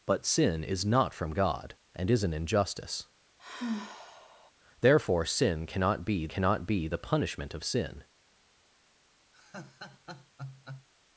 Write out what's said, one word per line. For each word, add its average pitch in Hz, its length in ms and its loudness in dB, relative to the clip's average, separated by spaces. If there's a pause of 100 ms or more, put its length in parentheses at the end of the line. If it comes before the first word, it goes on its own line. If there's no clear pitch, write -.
But 98 200 2
sin 82 380 4
is 95 220 -2
not 107 280 4
from 80 200 -4
God, 80 420 0 (200)
and 95 140 -2
is 117 140 4
an 85 100 0
injustice. - 720 -2 (1700)
Therefore 110 440 4
sin 82 420 0
cannot 92 380 0
be 87 240 0
cannot 95 380 2
be 87 220 0
the 80 100 -2
punishment - 560 -2
of 82 100 -8
sin. 92 400 -4 (3250)